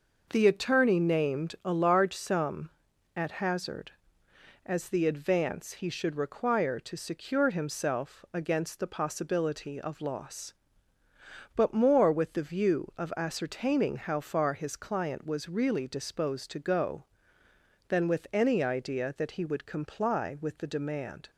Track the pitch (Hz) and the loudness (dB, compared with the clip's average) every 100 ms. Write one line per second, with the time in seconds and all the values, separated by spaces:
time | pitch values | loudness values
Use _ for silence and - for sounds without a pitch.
0 | _ _ _ 226 214 196 - 262 254 180 | _ _ _ 6 6 4 2 4 6 4
1 | 170 160 147 135 165 - 190 170 170 180 | 4 4 2 0 -4 -6 -2 2 6 6
2 | 190 - - 185 147 - 156 _ _ _ | 4 -2 -2 0 0 -4 -12 _ _ _
3 | _ - 165 - 190 180 - - - _ | _ -6 -6 -2 -2 -2 -6 -10 -14 _
4 | _ _ _ _ - - - 175 - 185 | _ _ _ _ -20 -18 -4 -4 0 2
5 | 165 147 147 180 151 175 - - 180 - | 2 2 2 2 2 -4 -12 -6 -6 -2
6 | 165 147 143 - 240 226 147 123 - 170 | -2 -2 -4 -2 0 2 0 -2 -8 -12
7 | - 165 - 269 277 175 151 - 156 123 | -10 -10 -2 2 2 2 -4 -2 0 0
8 | 139 - - 180 156 160 165 - 180 - | -4 -12 -10 -6 0 0 0 -6 -8 -4
9 | 151 - 160 175 160 151 143 143 - 151 | -4 -4 -2 0 0 -4 -8 -8 -8 -6
10 | 147 127 135 - - _ _ _ _ _ | -6 -6 -8 -14 -14 _ _ _ _ _
11 | _ _ - - - - 220 220 247 285 | _ _ -20 -20 -6 2 2 6 6 8
12 | 180 156 160 - 147 175 202 156 - - | 6 4 0 -2 -4 0 2 2 -2 -8
13 | 165 170 165 - 160 - 254 294 165 139 | -6 -4 -4 -4 -8 -4 0 2 0 -2
14 | - 151 - 165 147 143 147 - - 202 | -4 -4 -2 0 0 -2 -8 -10 -4 -2
15 | 170 135 156 151 170 185 262 185 131 143 | -2 -4 -4 -6 -4 -2 0 0 -2 -6
16 | - - 151 135 - 151 160 180 120 71 | -6 -2 -2 -2 -6 -8 0 0 0 -4
17 | _ _ _ _ _ _ _ _ _ 180 | _ _ _ _ _ _ _ _ _ 0
18 | 170 165 - 208 247 226 127 127 127 131 | 2 0 0 2 4 4 2 -2 -2 -2
19 | 127 - 151 - 165 147 - 151 147 - | -2 -2 -4 -2 -2 -4 -4 -6 -6 -2
20 | 220 196 95 147 151 - 151 147 143 147 | 0 0 -2 -4 -6 -6 -6 -4 -4 -4
21 | 127 71 - | -6 -12 -18